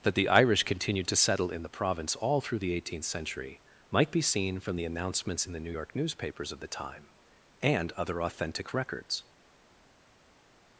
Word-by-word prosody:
That - - +2
the - - +4
Irish 110 -6 +8
continued 95 -1 -1
to - - +2
settle 90 - +6
in 85 - -7
the 75 - -10
Province 90 -5 -1
all 145 0 +1
through 115 -3 -3
the 95 -3 -2
eighteenth 85 - -4
century 65 +1 -5 0.3
might 150 +2 +4
be 170 - +2
seen 95 -9 +2
from 95 -2 -4
the 85 -1 -3
announcements 85 +1 -1
in 90 - -11
the 80 - -7
New 85 +2 -8
York 80 -2 -8
newspapers 150 +4 -4
of - - -11
the - - -9
time - - -9 0.5
and - - +2
other 85 -1 -4
authentic 85 - -4
records. - - -3
90 Hz, 180 wpm, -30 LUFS, 85-105 Hz, 0.5 s, Irish